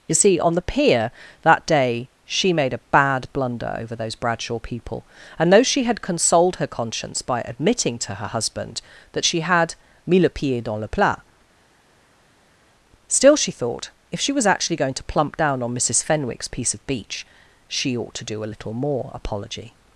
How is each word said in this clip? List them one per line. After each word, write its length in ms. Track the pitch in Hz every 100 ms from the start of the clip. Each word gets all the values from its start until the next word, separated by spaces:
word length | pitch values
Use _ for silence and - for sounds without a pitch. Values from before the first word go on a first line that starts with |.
| -
You 80 |
see, 240 | 160 208 175
on 160 | 170
the 60 | 170
pier 500 | - 262 285 123 110 - - -
that 240 | 160 156 -
day, 420 | 151 127 120 127 _
she 280 | - - 190
made 200 | 165 131
a 80 | 120 _
bad 360 | 151 139 131 127
blunder 420 | 143 127 117 120 98
over 160 | 113
those 200 | 117 113
Bradshaw 440 | - 120 113 - 117
people, 460 | - 120 - 120 - - - -
and 140 | 165
though 100 | 196
she 220 | 262 285
had 160 | 240 226
consoled 560 | - 170 - 175 180 180
her 100 | 139
conscience 560 | - 117 - 107 107
by 180 | - 120
admitting 560 | - 120 160 240 143 117
to 160 | -
her 120 | 95 101
husband 540 | 117 - 107 110 - - - -
that 120 | 156
she 160 | - 175
had 340 | 165 175 165 - _ _ -
"mis 140 | 185
le 80 | 160
pied 340 | - 143 120
dans 160 | 117 107
le 60 | 107
plat," 320 | - 185 - _ _ _ _ _ _ _ _ _ _ _ _ _ _ _ _ _ _ _
still, 280 | - 262 294
she 140 | -
thought, 380 | - 120 127 - _ _
if 100 | 170
she 120 | -
was 120 | 277
actually 320 | 208 - - 165
going 160 | 135
to 100 | 135
plump 320 | - 170 147 -
down 260 | 151 131
on 100 | 120
Missus 300 | 123 - 175
Fenwick's 460 | - 156 127 - -
piece 260 | - 120
of 100 | 101
beach, 400 | - 127 - - - - _ _ _
she 300 | - 139 120
ought 160 | -
to 120 | -
do 200 | 117 107
a 80 | 107
little 240 | 101 104
more 380 | 113 143 135 -
apology. 600 | - - 104 104 - 110 _ _